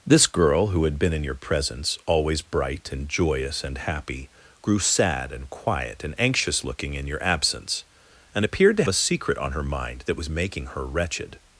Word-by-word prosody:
"This - - +9
girl, - - +4
who 85 -5 +1
had 75 -2 -1
been 85 +3 +1
in 75 -1 -3
your 70 -2 -5
presence 70 - -1
always 80 -1 +2
bright - - -4
and 70 +1 -7
joyous 65 -2 -1
and 65 - -7
happy, 65 -1 -7 0.3
grew 105 -1 +2
sad 65 -6 +3
and 70 0 -12
quiet - - -4
and 75 +1 -7
anxious 125 +1 +3
looking 70 0 -6
in 70 0 -7
your 75 +2 -6
absence, - - +1 0.5
and 105 - 0
appeared 195 - +5
to 215 - +4
a - - +4
secret 175 -1 +1
on 70 - -4
her 75 +1 -4
mind 65 -2 -6
that - - -1
was 80 -2 -7
making 85 -4 -4
her 65 0 -8
wretched. 85 +5 -4
75 Hz, 190 wpm, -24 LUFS, 70-85 Hz, 0.5 s, This